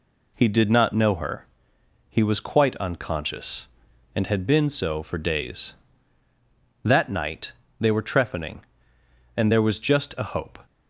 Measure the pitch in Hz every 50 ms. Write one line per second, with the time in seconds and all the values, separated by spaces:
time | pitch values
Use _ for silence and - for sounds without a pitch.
0 | _ _ _ _ _ _ _ - 123 110 101 113 110 101 113 120 113 - - 110
1 | 110 107 98 82 76 - - - - _ _ _ _ _ _ _ _ _ _ _
2 | _ _ _ 113 110 104 107 - - - - 147 143 131 - - 101 90 85 -
3 | - - 82 76 76 - - - - - - - - _ _ _ _ _ _ _
4 | _ _ _ - 98 - 104 95 90 104 147 156 151 147 - - 92 82 78 78
5 | 78 - - 82 78 87 80 76 65 62 - - - - - _ _ _ _ _
6 | _ _ _ _ _ _ _ _ _ _ _ _ _ _ _ _ _ 107 127 160
7 | 160 - 104 87 76 78 80 - - - - _ _ _ _ _ 113 110 107 107
8 | 107 - - 143 123 - - 85 80 73 - - - _ _ _ _ _ _ _
9 | _ _ _ _ _ _ _ - 110 107 113 113 110 110 104 - - - 143 143
10 | - - - - 110 - - - - - _ - - _ _ _ _